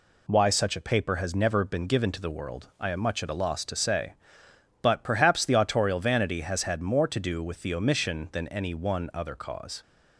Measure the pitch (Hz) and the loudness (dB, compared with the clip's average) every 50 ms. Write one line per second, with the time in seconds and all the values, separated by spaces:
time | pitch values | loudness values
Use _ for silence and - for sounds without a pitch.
0 | _ _ _ _ _ - 104 104 101 104 98 - 110 101 - 90 - - 120 107 | _ _ _ _ _ 4 4 6 6 6 4 2 0 0 -2 -6 -2 2 2 2
1 | - - 95 85 95 87 85 95 107 110 101 101 95 95 - 87 87 90 131 127 | 2 2 -2 0 -2 -2 0 2 2 4 4 2 2 2 -2 -4 0 2 2 2
2 | 117 95 85 92 92 82 78 78 73 67 62 64 - - _ _ 104 98 87 92 | 2 0 -2 -4 -6 -6 -6 -6 -8 -8 -8 -10 -12 -16 _ _ -4 -4 -2 0
3 | 107 113 104 - 107 85 78 85 95 87 73 - - - - - - 117 104 80 | 0 -2 -2 -2 -4 -4 -2 0 0 0 0 -2 -6 -6 -4 -2 0 0 0 0
4 | 55 - - _ _ - - - - - - _ _ _ _ _ - 120 110 - | -2 -4 -12 _ _ -20 -20 -20 -20 -20 -20 _ _ _ _ _ 2 2 2 2
5 | _ - 113 110 147 170 170 - - - 127 110 107 - - 123 104 98 92 90 | _ -2 2 4 4 4 4 2 0 4 4 4 4 4 2 2 2 2 0 0
6 | 92 120 123 120 104 85 87 85 82 92 95 - - - 87 80 85 92 120 139 | 0 2 2 2 2 0 -2 -4 -4 -4 -4 -2 -2 -2 -2 -2 -2 0 2 2
7 | 156 156 - 120 92 92 85 82 82 87 85 - - 95 85 85 101 131 151 - | 0 0 -2 -4 -2 -2 -2 -2 -4 -6 -8 -6 -4 -4 -2 0 2 2 2 2
8 | - - 82 80 78 - - 85 85 - - 104 98 90 85 82 82 101 95 90 | 0 -2 -2 -4 -6 -6 -6 -6 -6 -4 -4 -4 -4 -4 -4 -4 -2 -2 -2 -2
9 | 87 - - 85 85 80 69 - - - 62 - - - - - - _ _ _ | -2 -4 -6 -6 -6 -6 -8 -10 -8 -8 -8 -10 -10 -12 -14 -14 -16 _ _ _
10 | _ _ _ | _ _ _